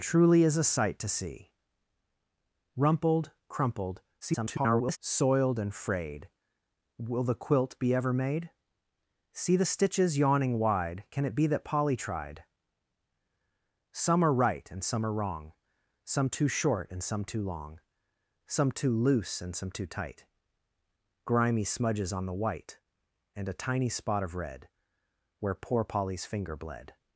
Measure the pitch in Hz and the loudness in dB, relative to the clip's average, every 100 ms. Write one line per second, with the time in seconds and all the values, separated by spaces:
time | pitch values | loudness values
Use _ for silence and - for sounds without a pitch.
0 | - 165 170 170 160 151 151 - 107 - | 4 6 8 8 6 4 2 2 0 0
1 | 104 - 90 67 - _ _ _ _ _ | -4 -4 -6 -10 -18 _ _ _ _ _
2 | _ _ _ _ _ _ _ 127 147 160 | _ _ _ _ _ _ _ 2 4 4
3 | 165 160 160 _ _ - 131 110 95 92 | 4 2 0 _ _ -2 -2 0 -6 -6
4 | _ _ - - 110 - 135 117 120 - | _ _ -4 -4 -2 0 2 2 2 -4
5 | - - 131 135 131 117 101 - - 92 | -6 0 2 4 2 0 -2 -4 -2 -2
6 | 80 73 - _ _ _ _ _ _ - | -2 -8 -14 _ _ _ _ _ _ -12
7 | 117 123 123 117 - 143 131 - 123 127 | -4 -2 0 -2 2 2 2 -2 2 2
8 | 127 127 131 156 170 _ _ _ _ _ | 2 0 0 -2 -6 _ _ _ _ _
9 | _ _ _ - - 180 190 - 190 - | _ _ _ -8 2 2 2 2 0 2
10 | 180 143 143 139 131 117 110 98 85 90 | 2 4 4 4 2 2 2 2 0 -6
11 | - - 139 120 156 151 - 147 147 127 | -8 -4 -2 0 2 0 -2 -2 0 -2
12 | - 85 73 76 - _ _ _ _ _ | -4 -6 -8 -14 -20 _ _ _ _ _
13 | _ _ _ _ _ _ _ _ _ - | _ _ _ _ _ _ _ _ _ -6
14 | - 175 165 127 120 73 - 90 - 113 | 0 4 4 4 2 0 -8 -8 -4 -2
15 | 110 107 101 82 78 _ _ _ _ _ | -2 -2 -4 -6 -12 _ _ _ _ _
16 | - - 135 - 143 - 156 104 82 92 | -6 -2 -2 0 -2 0 0 0 -4 -8
17 | - 107 101 113 98 82 76 80 _ _ | -4 -4 -4 -6 -4 -6 -10 -16 _ _
18 | _ _ _ _ _ - 135 - 135 113 | _ _ _ _ _ 0 0 0 0 2
19 | 127 131 95 - 90 - 95 - 95 - | 4 2 0 -8 -8 -6 -8 -6 -8 -6
20 | 78 - _ _ _ _ _ _ _ _ | -8 -12 _ _ _ _ _ _ _ _
21 | _ _ - 117 117 117 101 - 117 104 | _ _ 0 2 4 2 -2 -2 -2 0
22 | 90 95 95 92 110 80 - - _ _ | -2 -4 -4 -4 -4 -4 -12 -20 _ _
23 | _ _ _ 104 98 90 123 127 123 - | _ _ _ -8 -8 -6 -4 -2 -2 -2
24 | - 104 92 90 78 65 - _ _ _ | -2 -2 -2 -6 -8 -10 -18 _ _ _
25 | _ _ _ _ 101 95 - 120 107 107 | _ _ _ _ -4 -4 0 0 0 -2
26 | 98 92 - 107 85 78 80 64 64 - | -4 -6 -6 -6 -4 -8 -8 -12 -16 -20
27 | _ | _